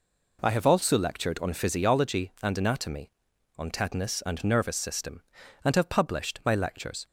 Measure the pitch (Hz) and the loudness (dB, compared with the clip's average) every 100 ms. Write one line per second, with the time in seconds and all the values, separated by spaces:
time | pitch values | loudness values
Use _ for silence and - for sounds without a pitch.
0 | _ _ _ _ 110 113 135 180 - 120 | _ _ _ _ 0 4 6 4 4 2
1 | 87 - - 82 90 85 98 87 98 135 | 2 -2 -4 -2 -4 -2 -2 2 4 4
2 | 139 98 92 - 104 95 101 131 82 73 | 2 -2 -4 -4 -2 0 0 0 -6 -8
3 | 73 _ _ _ _ - 82 - 98 92 | -10 _ _ _ _ -8 -8 -4 -2 -2
4 | 95 - 92 85 101 117 101 - - - | -4 -4 -4 -2 2 2 2 -4 -6 -6
5 | - 71 _ - - - 139 180 170 - | -8 -12 _ -20 -20 -4 2 2 2 0
6 | 170 78 - - - 107 95 - - - | 0 -2 -6 -4 0 0 0 -6 -10 -10
7 | - | -12